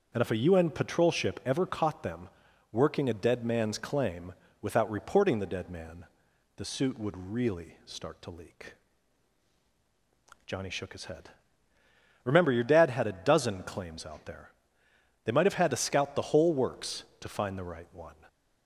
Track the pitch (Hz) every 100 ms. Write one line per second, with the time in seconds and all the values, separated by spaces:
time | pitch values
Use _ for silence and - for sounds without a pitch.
0 | _ 117 120 113 139 190 170 - - -
1 | 170 - 101 - 123 151 185 - 160 -
2 | 101 85 90 _ _ _ _ 107 147 -
3 | 135 107 117 120 117 117 110 104 - 143
4 | 117 87 87 - _ _ 104 117 107 104
5 | - 202 196 113 95 92 87 87 82 85
6 | 87 _ _ _ _ - 101 - 135 110
7 | 104 92 92 113 123 87 80 - - -
8 | 80 80 - 87 80 _ - - _ _
9 | _ _ _ _ _ _ _ _ _ _
10 | _ _ _ - - 95 95 - 98 98
11 | - 78 - _ _ _ _ _ _ _
12 | _ _ - 156 175 120 120 156 165 123
13 | 107 92 110 156 123 92 - - 87 82
14 | - 76 - 78 - _ _ _ _ _
15 | _ _ - 127 190 - 165 123 - 143
16 | 143 - - 151 170 143 107 - - -
17 | - _ - - 101 95 87 82 85 90
18 | 82 78 - _ _ _